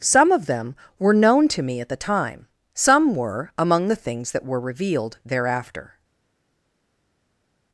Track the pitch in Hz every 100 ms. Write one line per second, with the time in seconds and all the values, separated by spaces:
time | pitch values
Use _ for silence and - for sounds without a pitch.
0 | - 262 320 359 151 120 117 - - _
1 | 196 214 220 269 302 - 131 123 120 131
2 | - 202 123 - - _ _ - - 277
3 | 311 165 117 107 - - 170 170 190 220
4 | - 120 123 - 131 127 127 123 196 147
5 | 113 - 120 127 123 123 120 - - _
6 | _ _ _ _ _ _ _ _ _ _
7 | _ _ _ _ _ _ _